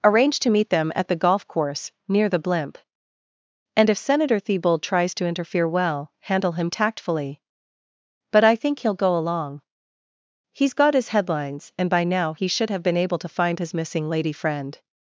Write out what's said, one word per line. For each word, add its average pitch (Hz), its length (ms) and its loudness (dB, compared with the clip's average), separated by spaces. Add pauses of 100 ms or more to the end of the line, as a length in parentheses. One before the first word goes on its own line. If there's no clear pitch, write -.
Arrange 226 360 4
to 262 100 0
meet 214 220 2
them 160 260 0
at - 140 -4
the 180 60 0
golf 180 300 0
course, 143 460 -6 (160)
near 202 220 2
the 175 100 0
blimp. 160 380 -4 (960)
And 220 140 6
if 208 80 0
Senator 277 420 2
Thebold 175 420 0
tries 180 340 0
to 175 120 -2
interfere 170 400 -2
well, 160 520 -2
handle 190 320 0
him 170 180 -2
tactfully. 160 720 -4 (920)
But 214 100 6
I 226 140 6
think 294 240 -2
he'll 214 140 0
go 185 220 0
along. 160 440 -4 (960)
He's 277 200 0
got 294 200 4
his 254 160 0
headlines 151 680 -2
and 180 120 0
by 175 140 2
now 175 300 0
he 185 120 -4
should 220 240 -2
have 185 140 -4
been 175 120 2
able 175 220 0
to 165 100 -8
find 175 300 -2
his 170 160 -6
missing 160 340 -4
lady 160 240 -2
friend. 147 460 -6 (240)